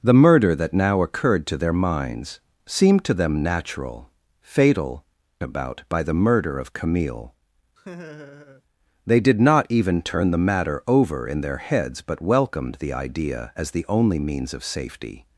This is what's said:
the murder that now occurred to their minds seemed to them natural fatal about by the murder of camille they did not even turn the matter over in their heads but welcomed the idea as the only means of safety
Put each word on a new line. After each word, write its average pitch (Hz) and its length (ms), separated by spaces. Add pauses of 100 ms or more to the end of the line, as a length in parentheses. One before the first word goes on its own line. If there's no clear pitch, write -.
the 120 120
murder 131 400
that 80 180
now 95 300
occurred 90 420
to - 120
their 82 160
minds 73 680 (260)
seemed 196 380
to - 100
them 80 300
natural 67 640 (320)
fatal 95 640 (400)
about 65 480
by 82 120
the 80 120
murder 90 440
of 65 140
camille 69 600 (1700)
they 117 140
did 110 200
not 143 300
even 92 320
turn 87 300
the 85 80
matter 87 480
over 78 400
in 73 140
their 69 160
heads 69 440
but - 200
welcomed 87 580
the 69 140
idea 65 600
as 82 140
the 85 180
only 107 300
means 73 380
of - 80
safety - 640 (120)